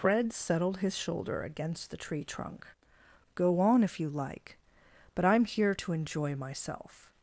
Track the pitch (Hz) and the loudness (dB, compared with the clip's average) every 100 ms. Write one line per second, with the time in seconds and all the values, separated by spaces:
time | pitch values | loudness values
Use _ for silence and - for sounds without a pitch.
0 | 196 214 233 - - 165 180 190 190 - | 4 2 0 -4 -2 0 0 0 -4 -2
1 | - - - - - 156 160 165 - - | -4 -4 -4 -6 -6 -6 -6 -6 -10 -14
2 | - 151 - - - - - - _ _ | -8 -8 -8 -10 -10 -12 -18 -20 _ _
3 | _ _ _ - 180 175 202 247 196 - | _ _ _ 0 2 4 6 6 4 0
4 | 156 143 139 - - - _ _ _ - | -4 -4 -6 -10 -16 -20 _ _ _ -20
5 | - - 180 226 226 - 208 190 - 160 | -8 2 6 6 4 2 2 2 -2 -2
6 | 156 156 147 139 135 135 - - - - | -2 -2 -2 -4 -6 -8 -8 -10 -12 -20
7 | - _ | -20 _